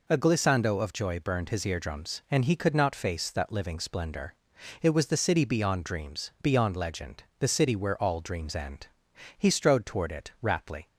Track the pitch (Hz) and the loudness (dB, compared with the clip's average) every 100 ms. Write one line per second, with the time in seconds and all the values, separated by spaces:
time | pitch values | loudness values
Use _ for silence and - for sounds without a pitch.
0 | _ 156 160 170 151 131 110 101 104 - | _ 2 4 6 4 4 4 0 -2 -2
1 | 98 87 90 90 85 107 101 87 82 73 | -2 -2 -2 -2 -2 -2 -2 -2 -4 -6
2 | 80 - _ 139 127 170 170 151 139 - | -8 -12 _ 0 2 2 2 2 0 0
3 | 104 85 - - - - 87 82 - 92 | -4 -4 -4 -2 -2 -2 -4 -6 -6 -4
4 | 80 69 76 _ _ - - - 165 160 | -6 -6 -10 _ _ -20 -18 0 2 2
5 | 147 151 - 170 123 120 101 92 82 85 | 0 0 2 2 2 2 0 -2 -4 -6
6 | 73 73 - _ 151 127 110 90 85 - | -6 -12 -14 _ 2 4 2 0 -6 -6
7 | - - _ _ 131 - 147 104 98 98 | -12 -14 _ _ -2 2 2 2 -2 0
8 | 101 82 80 85 78 85 71 67 - _ | 0 -2 -6 -6 -4 -6 -6 -12 -18 _
9 | _ - - - 196 - 160 135 - 101 | _ -20 -20 0 2 4 4 4 2 -4
10 | 80 76 - _ 110 85 - 76 - | -4 -6 -12 _ 0 0 -2 -14 -12